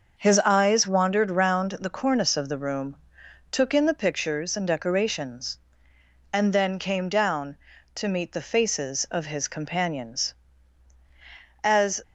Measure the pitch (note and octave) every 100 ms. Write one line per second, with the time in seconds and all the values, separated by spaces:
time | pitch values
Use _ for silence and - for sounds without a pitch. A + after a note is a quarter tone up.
0 | _ _ G#3 G3 G#3 G3 G3+ A3 G3 F#3+
1 | F#3 G3+ G#3 F3+ F#3 F#3 F#3+ F#3+ F#3 -
2 | C4 B3+ F#3 D#3 C#3 C#3+ C#3 C#3 C#3 C#3
3 | - - - - _ - C4 D4 D4+ D#4
4 | F#3+ D3+ D#3+ D3 F3 G#3 F#3 D#3 F3+ F#3
5 | G#3+ - C3+ A#2+ - - _ _ _ _
6 | _ _ _ G3+ G#3 G3 F#3+ F#3 F#3 F#3+
7 | F3+ G3+ G3+ D#3 C#3+ C#3+ - - _ -
8 | G#3 F3+ E3+ E3+ - A#3 A3 - C3+ C#3
9 | - F3+ D3+ D3 - D#3 D3+ F3 F3 C#3+
10 | A#2 B2+ - - _ _ _ _ _ _
11 | _ _ - - - _ - G#3+ G3+ G3
12 | -